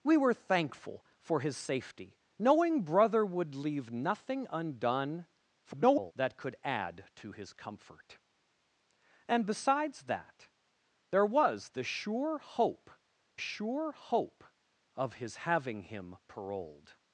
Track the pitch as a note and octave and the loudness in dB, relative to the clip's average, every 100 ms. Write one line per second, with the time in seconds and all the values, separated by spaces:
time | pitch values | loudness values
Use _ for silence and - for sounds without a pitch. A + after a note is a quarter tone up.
0 | D4 D#4+ C4 A3+ - F#3 D3+ - - G#2 | 6 6 6 2 2 2 2 -6 -12 -14
1 | _ _ - D#3 C#3+ B2+ - C3 - - | _ _ -2 0 0 -4 -4 -4 -4 -16
2 | F#2+ _ _ - A3+ D4+ E4+ D#4 D#3 F3 | -18 _ _ 0 4 6 4 2 4 6
3 | A3 A3 G#3 F3 E3 C3+ D3 C#3+ A#2 A#2 | 6 4 2 0 -2 -4 -4 -4 -4 -4
4 | D3+ G#3 - C4+ B3 D#3+ E3 B2 A#2+ C3 | -2 -4 -4 -6 -4 -4 -4 -2 0 0
5 | C#3 E3 E3+ _ _ _ - C#3 A#3+ C#4 | -2 -6 -10 _ _ _ -14 2 4 4
6 | F#2 - C3 - C3+ - C#3+ A#2+ F2 E2+ | -2 -2 -2 -2 -8 -6 -4 -2 -4 -8
7 | F#2+ - G#2+ F#2+ F#2+ - A2 G#2 - D#2+ | -20 -14 -14 -12 -14 -12 -14 -14 -18 -20
8 | _ - _ _ _ _ _ _ _ _ | _ -20 _ _ _ _ _ _ _ _
9 | _ _ - A#3+ G3 G#3 - C#4 D4+ - | _ _ 0 2 2 0 2 2 0 -6
10 | B2+ G2 - _ - _ _ _ _ _ | -6 -6 -6 _ -20 _ _ _ _ _
11 | _ F#3+ G#3 C4 B3+ G#2+ - C3 B2 - | _ 2 4 4 4 2 -6 -6 -6 -6
12 | G#3+ A3+ D4+ D4+ - - A3+ - - - | -4 -4 -4 -6 -8 0 0 0 -18 -20
13 | _ _ _ - - - G#3+ C4+ D#4 - | _ _ _ -10 -10 -6 -4 -4 -6 -8
14 | - A#3 - _ - _ _ _ _ - | 0 0 0 _ -20 _ _ _ _ -4
15 | B2+ - A#2 - E3+ E3+ C3 G#2+ F#2 G#2+ | -4 -4 -10 -6 0 0 0 -8 -8 -10
16 | F2+ F2+ _ - G2 G2 D#2+ D2 D#2 - | -10 -16 _ -10 -6 -6 -8 -14 -20 -20
17 | _ | _